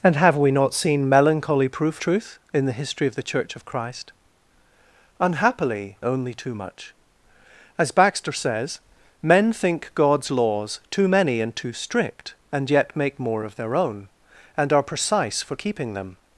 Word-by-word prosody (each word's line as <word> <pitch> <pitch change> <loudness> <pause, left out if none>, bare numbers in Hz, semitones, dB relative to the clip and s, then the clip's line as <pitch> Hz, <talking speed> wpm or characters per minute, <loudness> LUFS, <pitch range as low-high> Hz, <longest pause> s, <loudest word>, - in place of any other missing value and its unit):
And 185 -4 +7
have 170 +1 +6
we 145 -1 +4
not 135 0 +3
seen 145 -6 +1
melancholy 145 0 +4
proof 155 +4 -3
truth, 195 +6 -2 0.2
in 140 -3 +1
the 130 - -1
history 140 +2 -3
of - - -5
the - - -4
Church - - -4
of - - -18
Christ? 120 +2 -8 1.1
Unhappily 165 - 0
only 125 0 -3
too 120 +1 -9
much. 95 -3 -13 0.8
As - - +1
Baxter - - +4
says, - - -3 0.4
"men 190 +8 +6
think 175 -7 -2
God's 145 -2 +2
laws 105 -5 -1
too 195 -1 +2
many 185 -12 +3
and 110 +1 -4
too 120 - -6
strict, - - -4 0.2
and 140 -2 -2
yet 145 +1 +2
make 140 -2 -2
more 110 -3 -3
of 105 0 -12
their 115 +4 -4
own, 105 - -2 0.5
and 150 0 +1
are 140 -1 +5
precise 190 +6 0
for - - -8
keeping 210 - -6
them." 95 -2 -10
140 Hz, 165 wpm, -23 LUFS, 120-160 Hz, 1.1 s, And